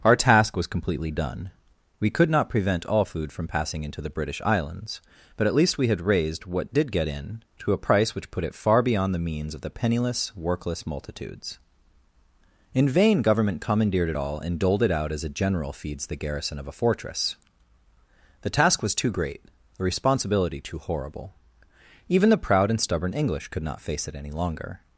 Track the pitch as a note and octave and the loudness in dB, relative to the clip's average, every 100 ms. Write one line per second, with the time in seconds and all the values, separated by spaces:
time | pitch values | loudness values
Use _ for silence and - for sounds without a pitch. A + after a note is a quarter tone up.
0 | A2 A#2+ C3 A2 G#2+ G2 E2+ F2+ - D2 | 6 6 8 6 6 -2 -4 -4 -4 -4
1 | D#2+ D#2 C#2+ - F#2+ _ _ _ _ _ | -4 -4 -4 -6 -12 _ _ _ _ _
2 | G#2+ - E3 D#3 A#2+ A#2 G2 F2 - G#2+ | -2 2 4 4 2 0 0 -2 0 0
3 | F#2+ E2 D2+ - E2 D#2 D#2 D#2 D2+ D2 | 0 -2 -6 -6 -4 -4 -4 -6 -8 -8
4 | D2 - C#2+ C#2+ - G#2 D2 F2 A2 - | -8 -4 -6 -4 0 0 -2 -10 -12 -14
5 | _ - _ - G#2 C3+ F3+ - A#2+ F#2+ | _ -20 _ 0 2 4 2 2 0 2
6 | F2 F#2+ D#2 E2 F#2 F2 - C3+ D3 F#2 | 2 2 2 -4 -4 -4 0 -2 0 -2
7 | D#2 C#2+ D#2 A2+ _ _ - F#2+ - G#2 | -2 -4 -8 -12 _ _ -2 -2 4 4
8 | A2+ G2 - - E2 - A2 A2+ B2 G#2+ | 4 -2 -8 -6 -6 -2 4 4 4 0
9 | F#2+ F2+ E2+ D#2 D2+ D2+ D#2+ - A#2 A#2 | 0 0 -2 -4 -6 -6 -8 -2 0 0
10 | B2 A#2+ - F#2+ E2 F2+ F2 E2 - C#2+ | 0 -2 -6 -4 -4 -2 -4 -6 -6 -8
11 | - - - - - - _ _ _ _ | -10 -12 -12 -10 -14 -14 _ _ _ _
12 | _ _ _ _ _ _ _ B2+ C#3 C#3+ | _ _ _ _ _ _ _ 0 2 4
13 | G#3+ G3 A2 G#2+ G#2 E2 - G#2+ G#2+ F#2 | 4 4 4 4 2 0 -2 2 2 2
14 | E2 D2 C#2 D2+ E2+ E2+ F#2 G2+ A2+ D#2+ | 0 -2 -4 -4 -4 0 2 4 2 2
15 | D2+ D2+ D#2 C#2+ G2 F#2 C#2 - D2+ C#2+ | -2 -4 -6 -2 0 0 -4 -8 -8 -8
16 | - C#2+ D2+ C#2+ - C#2+ C#2 - A#2 G#2+ | -8 -6 -4 -4 -6 -8 -10 -2 0 0
17 | - - - - _ _ _ _ _ _ | -4 -6 -8 -8 _ _ _ _ _ _
18 | _ _ _ _ G2+ - E3 - G#2 - | _ _ _ _ -4 2 2 2 -2 -2
19 | B2+ F#2+ C#2+ C#2+ - _ _ - F#2 - | -2 -2 -4 -6 -18 _ _ -4 -2 0
20 | C3 C3+ G2+ G2+ F2 C#2+ - E2 - D#2 | 0 0 2 2 2 -2 -10 -10 -6 -6
21 | C#2 - - _ _ _ - _ - - | -6 -12 -14 _ _ _ -20 _ -20 -20
22 | - F#3 G#3+ A3 - F#2+ G2+ A2+ - E2+ | 0 4 6 4 4 4 4 2 0 0
23 | F2+ B2 D3 D2+ - - D#2 - - D2 | 0 0 -2 -2 -4 -6 -6 -6 -6 -6
24 | - C#2+ C#2+ D2+ F2 D#2 - F2+ _ | -6 -10 -8 -4 -2 -4 -8 -12 _